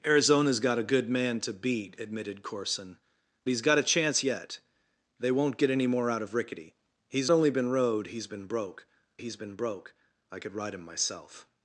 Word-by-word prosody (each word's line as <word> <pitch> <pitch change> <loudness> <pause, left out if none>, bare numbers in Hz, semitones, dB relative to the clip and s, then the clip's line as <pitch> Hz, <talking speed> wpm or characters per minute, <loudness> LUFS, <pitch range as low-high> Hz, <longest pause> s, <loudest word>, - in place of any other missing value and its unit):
"Arizona's 145 -3 +6
got 120 0 +2
a - - 0
good 130 +2 +1
man 125 -2 0
to 110 - -3
beat," 105 -1 -4
admitted 105 -2 -8
Corson, 95 -2 -5 0.5
"he's 125 -2 +1
got 150 +2 +6
a - - +5
chance 155 -5 +4
yet. 130 -3 -3 0.6
They 125 +1 +1
won't 140 +1 +1
get 140 -2 +4
any 130 -1 +2
more 125 -1 +1
out 115 -1 -1
of 105 +1 -9
Rickety. 120 -1 -5 0.4
He's 135 +2 0
only 160 -3 +6
been 130 -2 0
rode 115 -7 +1
he's 115 -1 -8
been 100 -2 -12
broke 115 +3 -6 0.3
he's 115 -3 -9
been 105 -2 -12
broke. 120 +3 -6 0.4
I - - -11
could - - -11
ride 105 -1 -6
him 90 - -12
myself." 85 -1 -4
120 Hz, 190 wpm, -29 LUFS, 105-130 Hz, 0.6 s, Arizona's